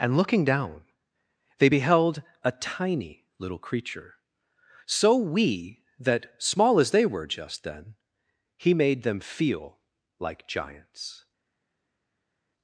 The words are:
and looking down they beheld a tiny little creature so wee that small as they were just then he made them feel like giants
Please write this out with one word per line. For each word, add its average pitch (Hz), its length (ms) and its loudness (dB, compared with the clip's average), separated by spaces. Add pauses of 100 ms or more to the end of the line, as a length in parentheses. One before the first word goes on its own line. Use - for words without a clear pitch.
and 123 160 2
looking 196 260 2
down 131 380 -2 (760)
they 139 100 6
beheld 156 560 2 (220)
a 127 80 0
tiny 143 720 -6 (120)
little 92 220 -8
creature - 560 -10 (720)
so 226 320 4
wee 147 640 0 (200)
that 123 380 -2
small 214 420 2
as 131 120 2
they 220 160 4
were 90 180 -4
just - 380 -12
then 82 320 -12 (640)
he 175 160 4
made 139 320 2
them 101 160 -2
feel 87 560 -4 (420)
like 80 300 -8
giants - 760 -12 (1400)